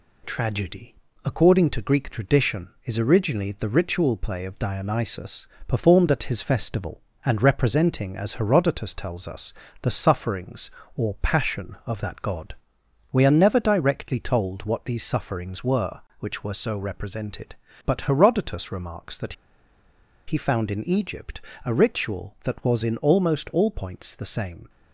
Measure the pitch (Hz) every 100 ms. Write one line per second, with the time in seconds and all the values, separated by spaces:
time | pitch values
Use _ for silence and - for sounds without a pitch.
0 | _ _ - - 113 104 98 - - _
1 | _ _ - - 170 185 165 - - 139
2 | - - 101 143 - 101 90 _ - 110
3 | 113 190 180 110 98 104 107 123 175 -
4 | 151 107 - 92 92 95 104 98 98 113
5 | 113 - - - - - - 127 165 180
6 | 170 143 - 120 - 127 - 110 90 -
7 | _ _ 139 107 131 135 120 147 170 -
8 | 98 95 101 - 104 143 175 - 104 -
9 | 95 87 - - - - - - 131 -
10 | - 147 - 95 87 - - - - -
11 | 110 98 - 160 - - 85 90 - 104
12 | 98 - 107 87 76 - _ _ _ _
13 | _ 127 135 151 202 240 220 202 135 -
14 | - 123 - 117 95 95 104 113 - 120
15 | - 104 - 92 90 92 123 131 92 -
16 | - _ 104 - 107 98 117 104 98 -
17 | 104 110 107 - - - _ - - 127
18 | - 139 208 226 - 90 - 95 87 82
19 | - - 113 - _ _ _ _ _ _
20 | _ _ - 151 - 117 107 101 139 190
21 | 190 - - - - - 127 120 233 -
22 | - 92 92 _ - - 127 120 113 117
23 | 147 190 175 151 - 160 214 - 92 90
24 | - - 101 - 95 85 - _ _